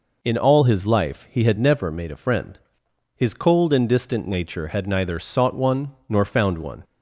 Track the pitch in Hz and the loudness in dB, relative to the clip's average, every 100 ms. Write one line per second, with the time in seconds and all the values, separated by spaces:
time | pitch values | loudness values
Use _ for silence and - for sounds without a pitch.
0 | _ _ 120 113 127 147 127 101 101 113 | _ _ -4 0 4 4 4 2 2 0
1 | 76 69 - 123 113 104 135 147 85 80 | 0 -6 -8 0 0 2 2 2 -2 -6
2 | 85 69 - 110 - - _ _ _ _ | -10 -8 -4 -4 -4 -18 _ _ _ _
3 | _ _ 120 - 175 170 170 139 117 123 | _ _ -4 0 2 2 4 2 2 0
4 | - 113 - 92 82 90 80 101 95 95 | 0 -6 -2 -4 -4 -6 -6 -6 -2 -4
5 | 90 82 - - 127 - 131 131 143 - | -2 -6 -4 -2 -2 0 -2 -2 -6 -14
6 | _ 107 101 127 98 82 73 55 - _ | _ 0 2 0 0 -2 -8 -12 -20 _